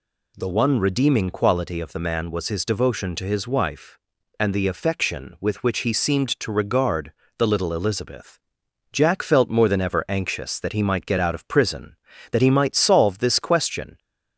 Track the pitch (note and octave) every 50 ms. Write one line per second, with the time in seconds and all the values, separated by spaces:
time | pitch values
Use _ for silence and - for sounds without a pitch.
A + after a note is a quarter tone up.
0 | _ _ _ _ _ _ _ G2+ G#2 F#2+ F2 G#2 B2+ C#3+ C#3+ A2+ F#2+ G2 F#2 B2+
1 | C3+ D3 C#3+ A2 F#2+ F2+ - - - G#2+ F#2 F2 F2 - F2+ E2+ E2 D#2 - E2+
2 | E2+ E2+ E2 E2 E2 E2+ D#2+ E2+ - - G#2+ G2 - - G#2+ G2 B2 B2+ A2+ -
3 | G2+ F#2 E2+ - F#2+ G2 G#2 G2+ G2 A#2+ C3 C3 F#2+ D2+ D2 - - - - _
4 | _ _ _ _ _ _ _ - G#2+ G2+ F#2+ G2+ F#2+ F#2+ F2+ - - D#3+ D#3+ -
5 | - - - C#2 C2 C2+ - _ F#2 G#2+ G2 - - A#2+ A2+ - - A#2+ A2 -
6 | - - C#3+ C#3 C#3 A#2+ - _ - - G#2 G#2 G2+ G2+ A#2+ B2+ C3+ A#2 F2 D#2+
7 | D2 C#2 _ _ _ _ _ - A#2 G#2+ G#2 F#2+ F#2 E2+ E2 E2 F2+ G#2+ G#2 -
8 | D#2 - D2 A#1 - - - _ _ _ _ _ _ _ _ _ _ _ - -
9 | D3 E3 F#3+ - - - D#3+ C3+ B2 - A2 A#2 A#2 G2+ G2 F#2+ F#2 F2+ - E2
10 | - - G2 G2 F#2 - - - C2+ - - - - F2 - G#2+ G#2 G2+ F#2+ F2+
11 | - - G2 F2+ F2+ E2+ D#2+ D#2 - _ - D3 B2 - D#2+ C2 B1+ - - _
12 | _ _ - - - - - A2+ B2+ C3 C3+ C#3 C#3+ - - - - - G3 D#3+
13 | A#2 G2+ F#2 - B2 B2 - - - - E3 E3 - - - - C#2+ - - _
14 | _ _ _ _ _ _ _